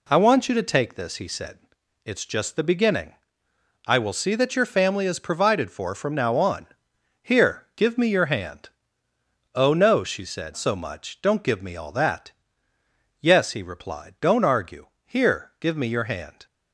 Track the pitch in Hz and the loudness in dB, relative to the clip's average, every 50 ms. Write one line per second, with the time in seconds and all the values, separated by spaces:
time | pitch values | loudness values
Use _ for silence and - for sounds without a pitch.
0 | _ - 143 165 202 226 262 262 - - 247 233 - - - 139 117 - - - | _ 2 4 6 6 6 6 4 2 0 -2 -2 -2 2 0 0 0 0 -6 -10
1 | 90 82 - - 95 85 - - 82 73 - _ _ _ _ _ _ _ _ _ | -10 -10 -8 -10 -10 -10 -8 -10 -10 -12 -14 _ _ _ _ _ _ _ _ _
2 | _ 110 101 - - - - 110 107 - - - 151 160 185 170 220 220 170 98 | _ -12 -10 -10 -8 -4 -4 -4 -4 -2 -4 -2 0 0 2 2 2 2 2 0
3 | 80 71 _ _ _ _ _ _ _ _ _ _ _ _ _ _ _ - 120 127 | -6 -8 _ _ _ _ _ _ _ _ _ _ _ _ _ _ _ 2 2 2
4 | 110 101 98 - - 185 214 220 254 247 - 262 247 - - 196 185 190 196 202 | 2 0 -4 -4 -2 -2 0 0 -2 -2 0 -2 -2 0 0 0 2 2 0 0
5 | 196 185 175 - - - 170 160 196 214 220 170 120 92 - - 95 87 98 - | -2 -2 -4 -6 -6 -6 -2 2 2 2 2 0 -2 -6 -6 -8 -6 -6 -6 -6
6 | - 147 151 147 123 117 117 143 180 196 110 76 - _ _ _ _ _ _ _ | -6 -6 -2 -2 0 0 2 2 0 0 -2 -4 -10 _ _ _ _ _ _ _
7 | _ _ _ _ _ - 247 247 180 110 - - _ _ _ - 202 233 233 240 | _ _ _ _ _ 2 4 4 4 4 2 -4 _ _ _ 0 0 2 2 0
8 | 240 226 202 185 175 139 151 107 92 76 67 - - - _ _ _ _ _ _ | 0 2 2 0 2 0 0 -4 -4 -8 -12 -16 -20 -20 _ _ _ _ _ _
9 | _ _ _ _ _ _ _ _ _ _ _ 127 135 139 156 165 190 226 208 127 | _ _ _ _ _ _ _ _ _ _ _ 2 2 4 4 4 4 4 4 2
10 | 92 - - - 95 - - 98 85 78 - - - 135 107 90 82 73 76 78 | 0 -4 -10 -10 -10 -12 -10 -10 -12 -12 -12 -4 -4 -4 -4 -4 -8 -10 -10 -12
11 | - - - _ - 196 214 208 214 135 113 92 95 92 87 85 78 76 90 123 | -14 -16 -16 _ 0 0 0 2 0 -2 -2 -2 -4 -10 -10 -10 -12 -6 -2 -2
12 | 151 139 85 - _ - _ _ _ _ _ _ _ _ _ _ _ _ _ _ | 0 0 -2 -6 _ -20 _ _ _ _ _ _ _ _ _ _ _ _ _ _
13 | _ _ _ _ - 156 185 170 - - - 110 92 87 87 - - 95 82 76 | _ _ _ _ 4 4 4 4 4 0 -8 -10 -10 -10 -12 -12 -10 -10 -10 -10
14 | 80 82 - _ - 160 214 247 202 151 131 113 87 - - 71 - _ _ _ | -10 -16 -10 _ 0 2 2 4 2 2 2 0 -2 -6 -14 -20 -20 _ _ _
15 | _ _ - 254 262 202 104 - - _ _ _ - 165 165 151 127 113 117 120 | _ _ -2 0 2 2 0 0 -6 _ _ _ -4 -4 -2 -2 -4 -2 -2 -4
16 | 113 107 113 90 80 73 _ _ - _ _ _ _ _ | -2 -4 -6 -8 -8 -14 _ _ -20 _ _ _ _ _